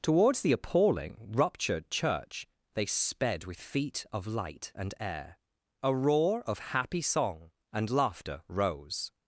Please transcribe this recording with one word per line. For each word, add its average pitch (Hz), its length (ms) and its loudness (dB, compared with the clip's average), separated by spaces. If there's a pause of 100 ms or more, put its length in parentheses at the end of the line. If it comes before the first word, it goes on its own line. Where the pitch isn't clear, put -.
Towards 196 400 4
the 165 100 4
appalling, 110 840 2
ruptured 110 560 0
church - 560 -2 (260)
they 107 140 -2
sped - 580 -2
with 90 140 -10
feet - 520 -4
of 98 140 -4
light 101 480 -6
and 95 280 -4
air. 82 380 -6 (440)
A 135 100 2
roar 151 500 2
of 107 160 -2
happy 139 420 -2
song 85 500 -2 (220)
and 110 180 0
laughter 107 560 -2
rose. 85 640 -2 (160)